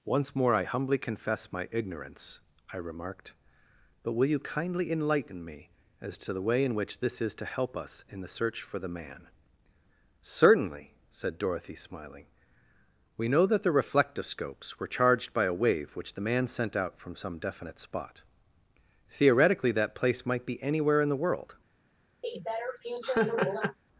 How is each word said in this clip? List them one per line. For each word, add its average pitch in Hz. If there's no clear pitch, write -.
"Once 131
more 127
I 98
humbly 135
confess -
my 90
ignorance," 87
I 95
remarked, 85
"but 117
will 120
you 147
kindly 175
enlighten 151
me 76
as 95
to -
the 92
way 120
in 127
which 104
this 123
is 110
to -
help -
us -
in 98
the 92
search -
for -
the 90
man?" 80
"Certainly," 104
said 82
Dorothy 87
smiling. 76
"We 113
know 147
that 202
the 180
reflectoscopes -
were 95
charged 123
by 113
a 92
wave 92
which -
'the 104
man' 120
sent 110
out 90
from 87
some 87
definite 85
spot. -
Theoretically, 139
that 107
place 123
might 123
be -
anywhere 147
in 147
the 139
world. 156